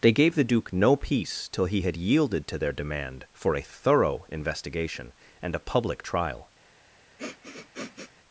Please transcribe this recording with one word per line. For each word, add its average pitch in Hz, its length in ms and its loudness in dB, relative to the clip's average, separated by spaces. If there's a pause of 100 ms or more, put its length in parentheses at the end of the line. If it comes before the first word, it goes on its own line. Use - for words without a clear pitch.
They 117 100 8
gave 151 220 4
the 151 100 2
duke 117 300 2
no 104 220 6
peace - 520 -4
till - 180 0
he 95 180 0
had 87 120 0
yielded 98 520 0
to 82 100 -6
their 76 140 0
demand 71 640 -6
for 82 220 0
a 71 60 -2
thorough 104 680 0
investigation 76 840 -6 (300)
and 87 100 -4
a - 60 -2
public 113 420 -2
trial. 80 480 -4 (1800)